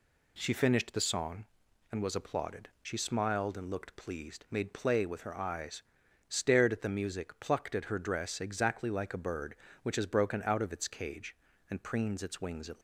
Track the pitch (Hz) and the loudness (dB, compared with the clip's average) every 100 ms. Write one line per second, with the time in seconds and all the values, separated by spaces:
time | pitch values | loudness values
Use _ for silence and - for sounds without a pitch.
0 | _ _ _ - - 127 131 120 - - | _ _ _ -6 -2 4 6 6 2 -2
1 | - 92 80 90 107 _ _ _ _ 110 | 0 0 -2 -6 -14 _ _ _ _ -2
2 | 98 95 - 95 80 - - _ - 113 | 0 -2 -2 -2 -2 -8 -16 _ -8 -4
3 | - 117 107 104 101 98 92 95 - - | -2 2 2 2 0 -4 -4 -6 -6 -12
4 | - 82 76 - - 107 98 - 127 117 | -8 -8 -8 -12 -4 -2 -2 -2 2 2
5 | 92 85 - 87 95 85 76 - _ _ | 2 -4 -8 -4 -4 -4 -6 -12 _ _
6 | _ _ _ - - 127 120 107 107 98 | _ _ _ 0 6 8 8 4 0 0
7 | 101 92 82 - - 143 - 101 - 104 | 0 -2 -8 -10 0 0 2 -4 -2 -2
8 | 92 87 85 - 98 98 113 - 120 101 | 0 0 -2 -4 -6 2 2 2 -2 0
9 | 101 92 87 80 73 - - - 120 117 | -2 -2 -2 -2 -4 -10 -20 -6 -2 -2
10 | 101 107 101 107 101 107 104 - - - | 2 4 4 2 0 0 0 -4 -8 -6
11 | 85 73 - - _ _ _ 98 - 117 | -8 -6 -14 -18 _ _ _ -8 -2 0
12 | 110 95 92 - 92 80 78 - | 0 -2 -6 -6 -6 -6 -8 -10